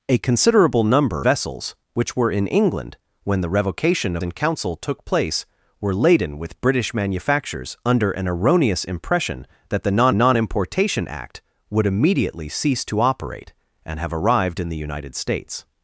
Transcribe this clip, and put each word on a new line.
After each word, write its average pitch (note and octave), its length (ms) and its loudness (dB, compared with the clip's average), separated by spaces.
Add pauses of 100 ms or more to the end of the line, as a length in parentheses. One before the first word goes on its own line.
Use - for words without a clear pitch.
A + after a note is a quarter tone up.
A B2+ 80 6
considerable B2+ 680 4
number A2 420 2
vessels D2 540 -2 (180)
which - 220 -2
were A#2 160 2
in G2+ 160 0
England G#2+ 500 0 (260)
when G2 180 0
the E2+ 80 -2
revocation G2 680 0
of E2+ 80 -4
in F2 100 -4
council D3 440 -4
took - 300 -8
place A#2 400 -2 (340)
were G2 160 0
laden G#2 420 2
with E2 220 -10
British B2+ 340 0
manufactures G2 920 -4
under A2+ 260 2
an F#2 160 -4
erroneous G#2 560 2
impression F2 600 -4 (240)
that G2+ 140 -2
the G2+ 80 2
non A#2+ 240 4
non A#2+ 240 4
importation A2+ 720 -2
act C2+ 320 -12 (300)
would G#2 160 2
immediately G2 640 0
cease - 360 -2
to G#2+ 160 -2
operate, C#2+ 520 -4 (320)
and D#2 140 -6
have E2 140 -4
arrived F#2 480 0
in E2+ 80 -4
the E2 80 -4
United D2 380 -8
States. - 500 -8 (180)